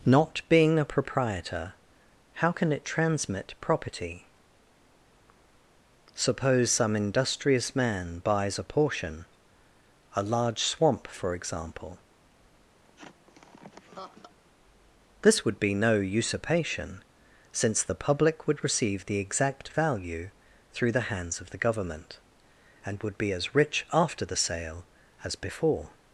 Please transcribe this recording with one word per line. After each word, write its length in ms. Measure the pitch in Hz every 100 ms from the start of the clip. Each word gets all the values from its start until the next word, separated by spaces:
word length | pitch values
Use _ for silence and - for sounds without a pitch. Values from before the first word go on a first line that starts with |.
Not 360 | 135 135 156 - -
being 300 | 165 156 160
a 60 |
proprietor, 880 | 143 - - - 120 95 - 85 85 - _ _ _ _ _
how 180 | - 165
can 200 | 175 165
it 140 | 143
transmit 680 | - - 160 156 - 95 - -
property? 680 | - 156 - - 85 87 - _ _ _ _ _ _ _ _ _ _ _ _ _ _ _ _ _ -
"Suppose 560 | - - 117 135 127 117
some 240 | - 110
industrious 800 | 107 104 127 131 - 143 131 -
man 460 | 135 120 98 87 85
buys 380 | 107 101 101 -
a 40 |
portion, 640 | - - 151 - 85 78 87 _ _ _ _ _ _ _ _
a 80 | -
large 380 | 101 120 120 110
swamp 480 | - - 160 110 -
for 260 | - 92
example. 640 | 90 - 85 82 - 82 87 _ _ _ _ _ _ _ _ _ _ - _ _ - - - - - - 190 190 - - _ _ _ _ _ _ _ _ _
This 240 | - - 117
would 120 | 101
be 160 | 104
no 260 | 101 113 107
usurpation, 1000 | 98 104 - 95 - 165 151 - 78 92 - _ - - _
since 320 | - 117 107
the 140 | - 92
public 500 | - 143 156 156 -
would 160 | 147
receive 440 | 143 - 110 98 -
the 120 | 101
exact 520 | 98 - 139 - -
value 640 | - 160 113 87 82 87 _ _ - _
through 180 | - 120
the 160 | 110 98
hands 320 | 95 87 -
of 100 | 85
the 80 | 95
government, 600 | 117 107 90 78 - - _ _ _ _ - -
and 180 | - 101
would 160 | 107 98
be 140 | 104
as 240 | 90 - 139
rich 300 | 147 - -
after 320 | 151 170 - 95
the 160 | 92
sale 440 | - 85 82 85 - _ _ _
as 100 | 92
before." 600 | - 98 - 160 101 76 - _